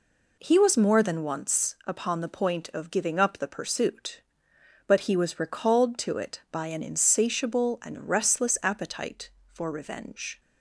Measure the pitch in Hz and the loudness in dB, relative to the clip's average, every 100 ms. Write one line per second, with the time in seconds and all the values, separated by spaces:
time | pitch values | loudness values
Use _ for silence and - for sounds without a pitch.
0 | _ _ _ _ - 349 403 247 202 220 | _ _ _ _ 4 6 6 6 6 6
1 | 214 165 151 139 - - - - - 180 | 4 0 -4 -4 -2 -2 -2 -6 -10 -6
2 | 185 170 170 - 190 175 - 156 165 196 | -4 -4 -4 -2 -2 -2 -6 -10 -4 -2
3 | 170 165 196 - 139 - - - 233 - | 0 2 2 2 -8 -6 -6 0 0 0
4 | - - _ _ _ _ _ _ - 202 | -14 -14 _ _ _ _ _ _ 2 4
5 | - 185 170 - 160 - 226 233 247 240 | 4 0 0 -2 -6 0 2 4 2 -2
6 | - - - - _ 165 160 160 160 156 | -6 -6 -8 -14 _ -8 -6 -6 -6 0
7 | - - 233 - 247 240 240 226 - 147 | 2 2 2 0 -2 0 0 -4 -10 -12
8 | - 185 220 - 240 - 196 208 - - | -2 0 2 0 0 0 -2 -2 -8 -8
9 | - - - _ _ - 165 151 - - | -10 -10 -18 _ _ -8 -8 -6 -10 -12
10 | - - - - _ _ | -12 -12 -14 -14 _ _